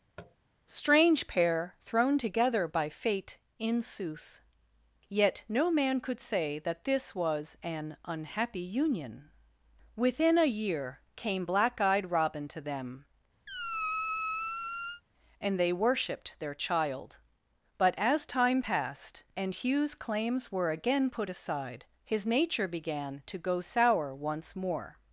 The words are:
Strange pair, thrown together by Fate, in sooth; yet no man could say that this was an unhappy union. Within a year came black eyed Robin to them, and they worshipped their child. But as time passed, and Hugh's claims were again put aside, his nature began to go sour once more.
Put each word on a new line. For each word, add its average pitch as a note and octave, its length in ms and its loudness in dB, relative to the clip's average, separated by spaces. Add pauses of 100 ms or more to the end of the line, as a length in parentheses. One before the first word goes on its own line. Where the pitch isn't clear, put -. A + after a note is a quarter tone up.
(680)
Strange D#4 580 6
pair, E3+ 520 2
thrown C4 380 2
together A3+ 500 2
by D#3 220 0
Fate, - 480 -2 (200)
in A3+ 240 0
sooth; - 600 -8 (680)
yet G3+ 400 2
no D4+ 240 2
man C4+ 300 2
could B3 180 -4
say D3+ 400 -2
that E3+ 240 -4
this C4+ 320 0
was D#3 460 0
an D#3 420 -6
unhappy F3 600 -4
union. F3 640 -2 (640)
Within D#4 420 2
a E4 80 6
year F#3+ 540 -2 (160)
came F#3+ 300 -2
black G3+ 360 0
eyed F#3+ 300 2
Robin D#3 380 0
to D#3 120 -8
them, C3+ 440 -6 (2500)
and G3 180 -2
they F3 140 2
worshipped G#3+ 640 -2
their D3 160 -6
child. D3+ 640 -4 (580)
But F#3 220 4
as C4 260 2
time B3+ 380 2
passed, C#3+ 640 -4 (120)
and F#3+ 200 -2
Hugh's C#4+ 400 0
claims A#3 560 -2
were F3+ 180 0
again C4 400 2
put G#3 220 -2
aside, C#3 560 -6 (180)
his G#3+ 220 -2
nature A#3+ 420 0
began D3 600 -4
to F#3 100 -8
go F3+ 240 0
sour F#3+ 520 2
once D3+ 400 -4
more. D#3+ 440 -4 (140)